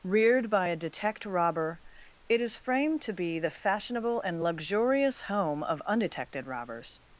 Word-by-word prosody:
Reared 225 +5 +5
by 195 -4 +3
a 170 -1 -1
detect 210 +7 -3
robber, 170 -3 0 0.5
it 230 - +5
is 235 -2 -1
framed 290 +5 +1
to 245 - -3
be 175 -4 -3
the 165 +1 -1
fashionable 230 +6 -1
and 170 -3 -3
luxurious 220 - +2
home 185 -8 -1
of 160 - -2
undetected 155 - -2
robbers. 120 -2 -9
195 Hz, 150 wpm, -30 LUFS, 165-230 Hz, 0.5 s, Reared